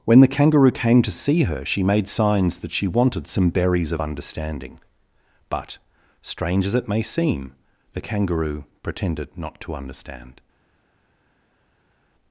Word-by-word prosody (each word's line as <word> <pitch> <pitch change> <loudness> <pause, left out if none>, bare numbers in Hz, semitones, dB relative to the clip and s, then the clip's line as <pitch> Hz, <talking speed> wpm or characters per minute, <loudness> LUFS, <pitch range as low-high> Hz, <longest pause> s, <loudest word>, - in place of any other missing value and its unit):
When 115 +3 +8
the 135 - +10
Kangaroo 145 0 +5
came 120 +1 +4
to 105 - 0
see 145 - +3
her - - -4
she 95 - -1
made 100 +1 +1
signs 100 -5 +2
that 85 -1 -10
she 95 +2 0
wanted 120 +6 0
some 90 -2 +3
berries 90 -3 0
of 80 -1 -2
understanding, 75 -2 -7 0.7
but, - - -7 0.4
strange 95 +2 -2
as 100 - -1
it 125 - -1
may 105 +2 0
seem, 115 - -1 0.4
the - - -7
Kangaroo 80 -7 -3 0.2
pretended 80 -6 -5
not - - -10
to - - -8
understand. 65 -1 -11
95 Hz, 140 wpm, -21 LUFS, 80-115 Hz, 0.7 s, the